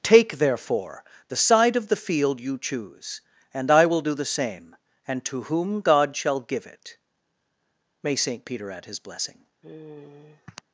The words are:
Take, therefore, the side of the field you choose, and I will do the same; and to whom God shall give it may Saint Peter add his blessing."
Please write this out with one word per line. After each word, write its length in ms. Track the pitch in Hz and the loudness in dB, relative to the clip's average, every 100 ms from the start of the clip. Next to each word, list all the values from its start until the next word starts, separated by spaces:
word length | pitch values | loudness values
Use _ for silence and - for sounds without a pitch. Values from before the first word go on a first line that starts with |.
Take, 340 | - 226 226 135 | 8 6 6 0
therefore, 640 | 147 117 - 117 87 69 _ - _ | 0 0 -4 -4 -4 -16 _ -20 _
the 80 | |
side 400 | 127 - 226 240 | -2 4 6 6
of 120 | 240 208 | 2 -2
the 80 | |
field 440 | 208 - 160 143 131 | -4 0 2 2 0
you 180 | 127 135 | -6 -8
choose, 640 | - 131 98 73 - - _ _ _ | -6 -6 -8 -16 -16 -16 _ _ _
and 160 | 135 131 | -6 6
I 160 | 151 | 6
will 160 | 170 165 | 6 2
do 140 | 147 | -2
the 100 | 143 | -4
same; 500 | 143 - 123 90 80 _ _ _ - | -4 -4 -4 -6 -18 _ _ _ -8
and 160 | 127 | -6
to 180 | - 131 | -6 -10
whom 380 | 110 165 180 208 | -4 -4 -2 0
God 340 | 185 147 143 | 4 4 4
shall 240 | 139 151 139 | -2 -4 -4
give 260 | 120 123 | -4 -8
it 320 | - - - - _ _ _ _ _ _ _ _ _ _ | -8 -20 -20 -20 _ _ _ _ _ _ _ _ _ _
may 120 | 151 | -4
Saint 300 | 135 - 117 | -2 -4 -6
Peter 260 | - 120 101 | -10 -10 -10
add 140 | 92 | -12
his 120 | 95 104 | -14 -16
blessing." 480 | 98 87 - - _ _ 156 156 156 147 143 147 151 151 - - _ | -14 -10 -12 -12 _ _ -20 -18 -18 -20 -20 -20 -20 -20 -20 -20 _